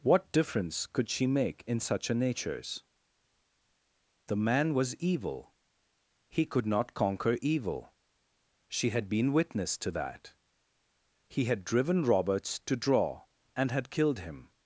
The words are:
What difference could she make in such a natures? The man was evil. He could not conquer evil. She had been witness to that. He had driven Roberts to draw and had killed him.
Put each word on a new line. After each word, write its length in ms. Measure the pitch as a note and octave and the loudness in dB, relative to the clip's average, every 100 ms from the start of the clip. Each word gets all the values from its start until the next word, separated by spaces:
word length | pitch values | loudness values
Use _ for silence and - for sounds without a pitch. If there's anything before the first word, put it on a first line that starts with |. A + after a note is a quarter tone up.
What 280 | B2+ F#3 - | 6 4 4
difference 560 | D3+ D#3+ A2 F2 - - | 0 2 -2 -2 -6 -4
could 220 | - A#2 | -2 -2
she 180 | - C3 | 0 2
make 360 | C#3 A#2 - - | 2 0 -4 -4
in 120 | A#2 | -4
such 300 | - G2+ - | 0 -2 0
a 60 | |
natures? 680 | A#2 B2+ B2 E2 C2+ - - _ _ _ _ _ _ _ _ _ _ _ _ _ _ - | 0 0 -2 -6 -6 -8 -12 _ _ _ _ _ _ _ _ _ _ _ _ _ _ -4
The 80 | |
man 380 | G#2 A2 C3 D#3+ | 0 2 2 2
was 220 | C3+ B2+ | 0 0
evil. 580 | B2 F3 E3+ F2+ C2 - _ _ _ _ _ _ _ _ | -2 -2 -2 -4 -8 -12 _ _ _ _ _ _ _ _
He 180 | - | -2
could 200 | D#3 C3 | 0 0
not 280 | G#2+ G#2 B2 | 2 0 0
conquer 440 | - G2+ G2 A2+ A#2+ | 0 0 2 0 2
evil. 520 | C#3+ D#3 G2+ C2+ - _ _ _ _ _ _ _ _ | 0 0 0 -4 -8 _ _ _ _ _ _ _ _
She 240 | - B2 | -2 0
had 180 | A2+ G2 | 0 0
been 240 | G#2+ C3 | 0 2
witness 440 | D3 E3 G#2+ F2 - | 2 0 -2 -4 -4
to 120 | G2 | -4
that. 420 | E2 C2+ - - _ _ _ _ _ _ _ _ _ _ | -4 -6 -8 -20 _ _ _ _ _ _ _ _ _ _
He 180 | - | -4
had 200 | A#2+ A2 | 0 -2
driven 380 | F2+ A#2+ C#3+ F3+ | 0 0 2 2
Roberts 560 | C3 G2 F2+ G2 - - | 4 4 4 -2 -2 -10
to 160 | - | -4
draw 480 | B2+ C#3 B2+ D#2+ C2 - _ _ | -2 2 2 2 -4 -16 _ _
and 140 | - C3+ | -2 -2
had 200 | C3+ B2 | -2 -4
killed 300 | - D3+ A#2 | 0 0 0
him. 320 | F2+ C#2 B1 _ | -8 -12 -16 _